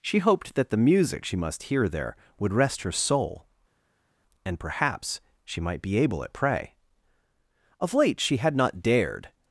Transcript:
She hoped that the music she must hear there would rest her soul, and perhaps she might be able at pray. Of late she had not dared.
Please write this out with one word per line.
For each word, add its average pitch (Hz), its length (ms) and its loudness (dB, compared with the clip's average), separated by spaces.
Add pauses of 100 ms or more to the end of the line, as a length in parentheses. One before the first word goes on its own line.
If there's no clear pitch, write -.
She - 180 0
hoped 190 360 2
that 135 140 0
the 107 80 2
music 151 460 4
she - 120 -6
must 82 280 -4
hear 131 240 0
there 76 280 -4 (240)
would 98 140 -2
rest 131 280 0
her 90 100 -4
soul, - 560 -2 (960)
and 90 140 -4
perhaps - 640 -4 (240)
she - 160 -8
might 85 200 -4
be 98 160 -2
able 110 280 0
at - 100 -14
pray. - 420 -4 (1040)
Of 180 140 -4
late 262 260 4
she - 180 0
had 143 200 0
not 127 240 0
dared. 87 480 0 (220)